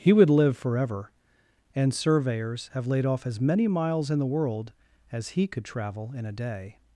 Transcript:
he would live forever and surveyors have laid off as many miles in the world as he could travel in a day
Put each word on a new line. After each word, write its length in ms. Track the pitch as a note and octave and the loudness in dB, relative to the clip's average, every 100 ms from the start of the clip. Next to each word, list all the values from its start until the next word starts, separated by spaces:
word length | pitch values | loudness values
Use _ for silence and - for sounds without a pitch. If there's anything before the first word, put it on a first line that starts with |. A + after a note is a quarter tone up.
he 100 | F3 | 6
would 180 | G#3+ E3+ | 8 8
live 260 | D3 D3 B2+ | 8 4 2
forever 540 | B2+ A#2+ C3 G2+ G#2 _ _ _ _ _ _ | -4 -2 -4 -6 -10 _ _ _ _ _ _
and 180 | C#3+ C3+ | 0 0
surveyors 760 | - D#3+ D#3 C3 A2+ A2+ A#2+ - | 0 2 2 0 -4 -6 -8 -8
have 140 | C3 B2 | -8 -2
laid 180 | C3+ | 0
off 220 | C3 C3 B2+ | 0 -2 -4
as 120 | G#2+ | -2
many 280 | C3 F#3+ A3+ | 0 2 2
miles 420 | F3 D#3+ D#3+ C#3+ | 0 0 -2 -2
in 80 | D3+ | -2
the 80 | |
world 460 | C3 D3+ C#3+ A2 A2+ _ _ _ _ | 0 -2 -2 -4 -10 _ _ _ _
as 180 | A#2 A2 | -10 -6
he 160 | F3 | -4
could 180 | F#3+ - | -2 -4
travel 480 | G#2 B2 G#2 G2+ A2+ C3 | -10 -8 -8 -10 -12 -10
in 80 | |
a 60 | A2 | -10
day 460 | G#2 A#2+ G2+ G2 _ _ | -8 -8 -8 -12 _ _